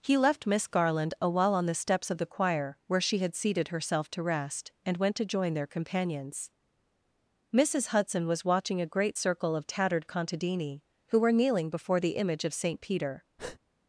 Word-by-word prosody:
He 275 0 +4
left 275 -1 +3
Miss 205 +1 +2
Garland 165 -1 +1
a 180 - +3
while 185 +3 +4
on 180 -2 +1
the 165 - 0
steps 185 +2 0
of 185 - -2
the 170 - -2
choir, 155 -6 -1
where 185 0 +2
she 205 +3 +2
had 180 -2 -2
seated 200 -6 0
herself 160 -2 -2
to 170 - -5
rest, 150 -4 -3
and 185 -2 -1
went 195 +2 +1
to 230 - 0
join 190 -4 -1
their 145 -2 -3
companions. 165 -5 -4 1.0
Missus 275 +2 +4
Hudson 205 -5 +1
was 170 +1 -1
watching 180 +1 +2
a 170 - -2
great 200 +5 0
circle 175 -3 0
of 150 - -7
tattered 180 -5 0
contadini, 170 -4 -4 0.3
who 225 - +5
were 230 +1 +5
kneeling 230 -9 +3
before 175 +2 0
the 175 -2 0
image 170 -6 -1
of 165 - -2
Saint 170 -2 -2
Peter. 150 -9 -4
180 Hz, 190 wpm, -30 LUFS, 165-195 Hz, 1.0 s, who